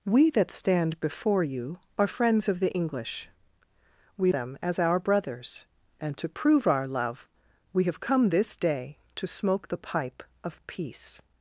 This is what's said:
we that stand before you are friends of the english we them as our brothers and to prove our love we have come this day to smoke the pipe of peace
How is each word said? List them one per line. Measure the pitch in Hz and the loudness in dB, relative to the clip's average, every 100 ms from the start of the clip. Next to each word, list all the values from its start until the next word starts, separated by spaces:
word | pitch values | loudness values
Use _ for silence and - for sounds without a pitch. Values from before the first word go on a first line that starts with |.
we | 202 233 311 | 4 4 6
that | 233 180 | 4 0
stand | - - 180 165 160 | 0 2 2 2 -2
before | 151 - 214 202 | -4 -2 0 0
you | 156 131 123 180 _ - | 0 -4 -8 -10 _ -2
are | 202 | -2
friends | - 233 220 208 | 2 2 2 0
of | 180 | 0
the | 185 | -2
english | 180 165 131 113 - - _ _ _ _ _ _ _ _ - | 0 -2 -4 -8 -12 -16 _ _ _ _ _ _ _ _ 0
we | 185 | 2
them | 147 123 135 | 2 -2 -6
as | 175 180 | -4 0
our | 165 180 | 2 2
brothers | 180 202 175 123 123 - - _ _ _ | 2 0 0 -8 -6 -6 -6 _ _ _
and | 151 143 | -8 -6
to | 160 | -8
prove | - 294 302 196 | 0 4 4 4
our | 139 135 | 0 0
love | 131 120 123 - _ _ _ _ | -2 -2 -4 -18 _ _ _ _
we | 185 | 0
have | 180 - | 0 -2
come | - 262 226 | 0 2 4
this | 165 226 | 2 0
day | - 170 139 127 - _ - | 0 0 0 -6 -14 _ -8
to | 185 | -6
smoke | - 196 190 - | -2 0 -2 -2
the | 175 | -10
pipe | - 170 127 - - _ | -4 -4 -4 -10 -20 _
of | - - - | -12 -12 -16
peace | - 143 - - - _ _ | -10 -8 -8 -12 -12 _ _